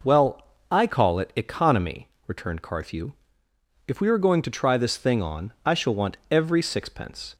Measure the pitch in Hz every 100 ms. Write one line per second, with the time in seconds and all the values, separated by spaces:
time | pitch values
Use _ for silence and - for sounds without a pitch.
0 | 135 147 135 - _ _ _ 185 233 -
1 | 98 87 95 - - - 165 113 85 -
2 | - _ - - 92 82 - 82 - 82
3 | 101 - _ _ _ _ _ _ - -
4 | 202 226 185 175 - - 135 127 120 -
5 | 131 117 85 78 98 _ - 165 139 101
6 | 101 - _ 156 160 170 - 101 - -
7 | - - -